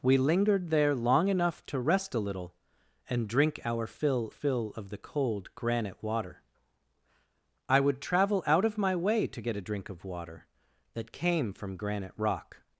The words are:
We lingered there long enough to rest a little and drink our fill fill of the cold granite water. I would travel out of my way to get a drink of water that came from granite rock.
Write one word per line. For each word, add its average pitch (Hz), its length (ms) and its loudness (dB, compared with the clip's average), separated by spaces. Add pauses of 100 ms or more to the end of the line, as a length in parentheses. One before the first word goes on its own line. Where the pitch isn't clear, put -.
We 131 160 6
lingered 180 520 2
there 147 260 4
long 127 320 4
enough 180 400 0
to 139 120 -2
rest 156 360 0
a 120 40 2
little 95 360 -4 (540)
and 120 180 0
drink 147 380 2
our 117 220 -2
fill 127 440 -2
fill 120 480 -2
of 98 140 -8
the 107 80 -8
cold 113 580 -2
granite 117 480 -2
water. 107 400 -4 (1300)
I 135 120 4
would 139 200 0
travel 190 460 0
out 170 180 4
of 220 120 -2
my 190 180 0
way 185 320 0
to - 140 -8
get 107 160 -4
a 101 40 -4
drink 101 280 -6
of 90 140 -12
water 87 440 -8 (460)
that 117 180 -8
came 165 420 -2
from 98 240 -8
granite 101 400 -4
rock. 104 460 -2 (160)